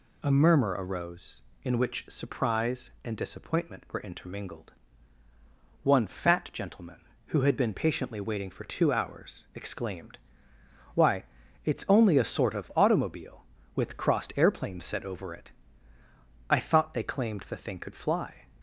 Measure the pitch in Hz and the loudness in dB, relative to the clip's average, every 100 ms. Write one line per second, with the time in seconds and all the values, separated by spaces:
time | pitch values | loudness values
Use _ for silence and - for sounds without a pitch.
0 | _ _ 143 139 160 160 107 92 92 92 | _ _ 2 4 6 6 4 -2 -4 -4
1 | 87 87 - - - - 131 120 123 - | -6 -10 -16 -18 -20 -10 -2 0 0 -2
2 | - - - - 123 113 117 127 - - | -8 -8 -8 -4 -2 0 -2 -4 -10 -12
3 | 117 110 104 - - 165 - 98 - 110 | -8 -6 -6 -8 -4 -4 -4 -16 -8 -8
4 | 101 85 90 101 98 80 - _ _ - | -8 -10 -8 -8 -8 -10 -16 _ _ -20
5 | - _ - - - - _ _ 135 139 | -20 _ -20 -20 -20 -20 _ _ 4 4
6 | 104 - 175 180 - - 95 - 85 87 | 2 0 2 2 -2 -10 -10 -10 -16 -16
7 | - - - 151 139 123 117 98 160 - | -20 -20 -4 2 2 2 -2 0 -2 -2
8 | 127 107 101 104 95 - - - 160 117 | -4 -4 -4 -4 -6 -10 -12 0 2 2
9 | 87 85 - - _ - - - 117 87 | -2 -10 -14 -16 _ -8 -6 -4 -4 -6
10 | 110 - - - - - - - - - | -12 -20 -20 -20 -20 -20 -20 -20 -6 2
11 | 151 98 - - - - - 139 - 208 | 4 2 -6 -20 -20 -6 -2 -2 4 6
12 | 220 143 117 - 120 107 - - 208 190 | 8 6 4 2 2 0 -2 4 6 4
13 | 101 87 82 - - - - - 120 - | 2 -4 -14 -18 -20 -20 -8 -4 -4 0
14 | - 110 - - 170 - 117 90 - 101 | 0 0 -2 2 2 2 -6 -6 -6 -6
15 | 98 90 92 82 - - - - - - | -6 -8 -8 -10 -16 -20 -20 -20 -20 -20
16 | - - - - - 135 - 160 - 120 | -20 -20 -20 -20 -2 -2 4 2 2 -4
17 | 104 - 117 104 - 104 - 95 - - | -4 -4 -4 -4 -8 -10 -8 -10 -10 -6
18 | - 175 135 - - - | -2 -2 -4 -12 -20 -20